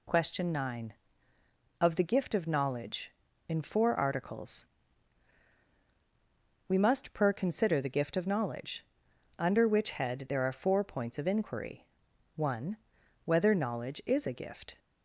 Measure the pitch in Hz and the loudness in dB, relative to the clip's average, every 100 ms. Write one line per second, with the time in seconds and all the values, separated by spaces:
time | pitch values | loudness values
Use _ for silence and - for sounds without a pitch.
0 | - 170 160 - 175 156 131 120 113 - | 2 0 0 -4 -2 -2 -4 -6 -10 -14
1 | _ _ _ _ _ _ _ _ 175 165 | _ _ _ _ _ _ _ _ 2 4
2 | 175 262 - 202 165 151 139 123 - - | 2 2 2 -2 0 0 0 -2 -6 -10
3 | - _ _ _ - 160 - 208 233 - | -10 _ _ _ -4 -4 0 2 2 2
4 | 139 135 - 113 - - - _ _ _ | 0 -2 -6 -12 -4 -6 -6 _ _ _
5 | _ _ _ _ _ _ _ _ _ _ | _ _ _ _ _ _ _ _ _ _
6 | _ _ _ _ _ _ _ 190 202 262 | _ _ _ _ _ _ _ 2 4 2
7 | - - 202 196 185 - 214 156 135 143 | -4 2 2 2 -2 0 2 2 0 -2
8 | 147 190 175 202 190 - - - _ _ | 0 -2 -2 -2 -2 -6 -10 -12 _ _
9 | _ _ _ - 170 202 226 214 214 - | _ _ _ -2 2 4 4 4 0 -4
10 | 127 127 131 139 131 - 190 196 202 - | -4 -4 -2 0 0 0 2 2 0 -4
11 | 117 - 151 208 208 113 104 - _ _ | -4 -2 0 0 -2 -6 -8 -12 _ _
12 | _ _ _ - 151 117 147 220 _ _ | _ _ _ -4 -2 -2 -6 -8 _ _
13 | _ _ - 165 202 202 127 120 120 151 | _ _ 0 4 4 4 0 -2 -4 -6
14 | - 277 147 127 85 - - - _ _ | 0 0 0 -6 -12 -10 -12 -12 _ _